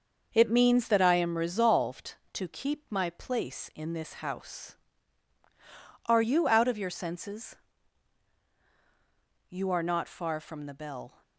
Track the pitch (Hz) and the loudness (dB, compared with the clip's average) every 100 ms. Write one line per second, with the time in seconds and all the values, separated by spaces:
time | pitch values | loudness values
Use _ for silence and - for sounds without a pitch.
0 | _ _ _ 220 226 233 247 247 - 196 | _ _ _ 2 4 6 6 4 4 4
1 | 180 175 175 170 170 185 233 165 120 - | 4 4 2 -2 -2 2 4 4 2 -6
2 | - - _ - 185 - 277 294 _ 202 | -16 -18 _ -10 -8 -6 -6 -6 _ -4
3 | 175 - - 247 135 - - - 156 165 | -4 -6 -6 -4 -4 -10 -14 -10 -6 -6
4 | 156 - 151 127 - - - _ _ _ | -8 -8 -8 -8 -10 -16 -18 _ _ _
5 | _ _ _ _ _ _ - - - - | _ _ _ _ _ _ -20 -20 -20 -12
6 | - 226 226 302 330 226 240 208 185 - | 2 2 4 2 4 4 4 0 -6 -4
7 | 170 175 - 208 - - _ _ _ _ | -6 -6 -8 -10 -12 -20 _ _ _ _
8 | _ _ _ _ _ _ _ _ _ _ | _ _ _ _ _ _ _ _ _ _
9 | _ _ _ _ _ 180 190 180 165 170 | _ _ _ _ _ -4 0 0 0 -2
10 | - - 165 156 - 151 147 139 151 135 | -4 -6 -4 -4 -6 -10 -10 -10 -10 -10
11 | 123 _ _ | -12 _ _